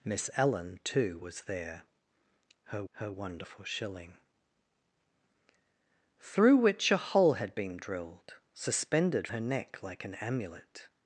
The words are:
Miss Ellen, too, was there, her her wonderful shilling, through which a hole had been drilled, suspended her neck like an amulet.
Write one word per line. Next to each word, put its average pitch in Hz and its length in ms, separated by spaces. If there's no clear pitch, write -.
Miss 104 320
Ellen, 95 480
too, 95 360
was 87 240
there, 82 420
her 104 280
her 104 200
wonderful 95 520
shilling, 92 540
through 240 380
which 214 340
a 202 60
hole 175 360
had 104 200
been 92 240
drilled, 87 560
suspended 151 760
her 117 120
neck 123 420
like 92 220
an 101 120
amulet. 107 720